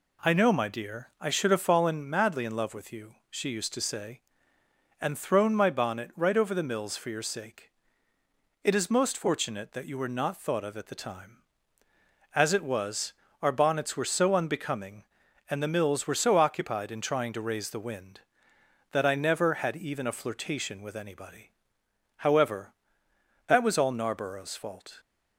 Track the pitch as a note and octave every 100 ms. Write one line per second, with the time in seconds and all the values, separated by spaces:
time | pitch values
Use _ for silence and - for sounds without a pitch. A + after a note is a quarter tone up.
0 | _ _ E3 E3+ A#3+ E3 G#2+ A2+ G#2 A2+
1 | - _ D#3 - G3 F#3+ - E3+ E3+ D#3
2 | C#3 E3 A3 D3 A#2 A2 A2 G#2+ - A2+
3 | A2 - _ - C#3+ A2+ - - - A2+
4 | G#2 B2 _ _ _ _ _ _ _ _
5 | D3+ D3 - F#3+ A3 G#3+ G3 C3 A#2+ A#2
6 | A#2+ - F3 G#3 G3+ F#3 D3 A2+ G#2 -
7 | B2 A2 A2+ A#2 A2 - _ _ _ _
8 | _ _ _ _ _ _ - G3+ F3 A#3+
9 | C4+ - G3+ D3+ - G#2 A2+ B2+ - C3+
10 | B2+ B2 D3+ F#3+ - A#2 G2+ G#2+ - G#2
11 | A#2 F#2 F#2 _ _ _ _ _ _ _
12 | _ _ _ D3 D3+ G3 D3+ B2 G2+ G#2+
13 | - _ _ _ D3 C3 D3+ D#3 - -
14 | B2 - F3+ F#3+ D#3+ D3 - B2 G2 G#2
15 | _ _ _ _ - C#3+ D3 E3+ D#3 C#3+
16 | - C#3 A#3+ F#3 D3+ - - A2 G#2 A2+
17 | - C3+ A#2+ A2+ A2 A2 G2 A2+ A2+ G2+
18 | F#2+ G2 _ _ _ _ _ _ _ D3
19 | C#3 C#3 D#3 D#3+ E3+ D3+ B2+ B2+ C3+ C#3+
20 | B2 - B2 A2 - C#3+ - G2 G#2 G#2
21 | G#2 F2+ F#2+ F2+ - _ _ _ _ _
22 | _ _ D3 D3+ D3 G2+ F#2+ _ _ _
23 | _ _ _ _ - B3 A#3 D#3+ C3+ A#2+
24 | A2+ G#2+ G2+ G2 F#2+ - G#2 F#2+ - -
25 | _ _ _